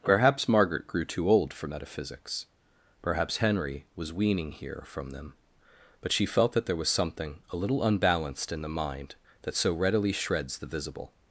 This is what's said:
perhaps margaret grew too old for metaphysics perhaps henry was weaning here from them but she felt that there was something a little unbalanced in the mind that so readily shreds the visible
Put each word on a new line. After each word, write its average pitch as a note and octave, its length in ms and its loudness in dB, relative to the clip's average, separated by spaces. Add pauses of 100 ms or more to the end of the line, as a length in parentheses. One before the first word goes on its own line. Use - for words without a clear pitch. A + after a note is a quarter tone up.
perhaps B2 460 4
margaret G2 380 4
grew F2 180 -2
too F2 240 -2
old F#2 240 6
for - 140 -10
metaphysics - 800 -10 (560)
perhaps E2 340 -2
henry D#2 480 0 (100)
was D#2+ 160 -8
weaning F2+ 400 0
here C#2 360 -10
from C#2 240 -10
them C#2+ 240 -12 (680)
but - 100 -4
she - 140 2
felt A2+ 280 4
that - 120 0
there F2+ 100 -2
was D#2+ 140 0
something D#2+ 640 -2
a F2+ 60 -4
little G2+ 260 -2
unbalanced F2 680 2
in D#2+ 120 -6
the D#2 60 -6
mind C#2+ 440 -6 (300)
that - 120 -6
so - 160 4
readily G2 400 2
shreds D#2 460 -4
the - 80 -10
visible D2 480 -8 (160)